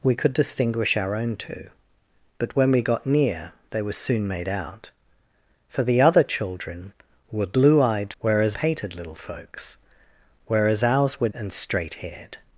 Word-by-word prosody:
We 130 -2 +3
could 130 +1 0
distinguish 120 -7 +1
our 100 0 -2
own 115 0 -3
two, - - -11 0.7
but - - -5
when 135 -1 +4
we 125 -2 +4
got 115 +2 -2
near 125 - 0 0.2
they 110 - -3
were 105 0 -4
soon 110 -2 -1
made 95 -2 -5
out, 95 -3 -7 0.8
for 130 - -2
the 125 +1 +2
other 160 +3 +7
children 90 -4 -7 0.4
were 105 -3 -3
blue 140 +8 +6
eyed, 105 -5 0
whereas 110 -1 +1
pated 105 - -3
little 80 -2 -12
folks, - - -13 0.7
whereas 110 0 +1
ours 135 +3 +2
were 115 - +2
and 105 -5 -8
straight - - -3
haired. - - -13
110 Hz, 155 wpm, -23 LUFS, 100-130 Hz, 0.8 s, other